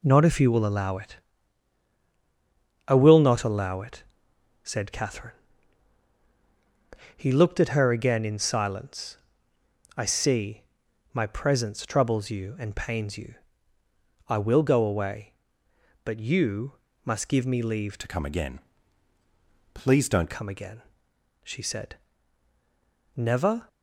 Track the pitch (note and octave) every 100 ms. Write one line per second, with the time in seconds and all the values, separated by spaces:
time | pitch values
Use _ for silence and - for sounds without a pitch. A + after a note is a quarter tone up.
0 | D3 C#3 E3 - C3 A#2 G#2+ G2+ F#2+ F#2+
1 | - - _ _ _ _ _ _ _ _
2 | _ _ _ _ _ _ _ _ - C3+
3 | D3 D#3+ C#3 A#2+ A#2 G#2 F#2+ F#2+ G#2+ -
4 | - _ _ _ _ _ - G#2+ G2+ -
5 | G#2+ - - - _ _ _ _ _ _
6 | _ _ _ _ _ _ _ _ _ -
7 | - - C3+ C3 F3 - E3+ C#3+ B2+ A#2+
8 | B2 A2+ A2 G#2 - A#2 G#2 G2 C3+ -
9 | - - _ _ _ _ _ _ _ -
10 | A2+ - D3 A#2+ G2+ G#2+ _ _ _ _
11 | _ B2 G#2+ - C#3+ C3+ A2+ G#2+ - C#3
12 | A#2+ A2 G2+ G#2 F#2+ D#3 A2 - - A2+
13 | G#2 G#2 G#2 - _ _ _ _ _ _
14 | _ _ - G#2+ G#2 C3+ D3+ B2 A2 G#2
15 | G2 G#2+ G#2 _ _ _ _ _ _ _
16 | - A2+ A2 F#3 B2+ G2+ C3+ _ _ _
17 | - G#2+ - C#3 B2 B2+ A2+ A2 G#2 -
18 | - F2+ D2 E2 C#2+ C2 _ _ _ _
19 | _ _ _ _ _ _ _ - C3 C#3
20 | - F#2+ D#2+ - G#2 G2 F#2+ A2+ _ _
21 | _ _ _ _ - - - A2 - -
22 | _ _ _ _ _ _ _ _ _ _
23 | _ - A#2 B2 F#3 A3+ - _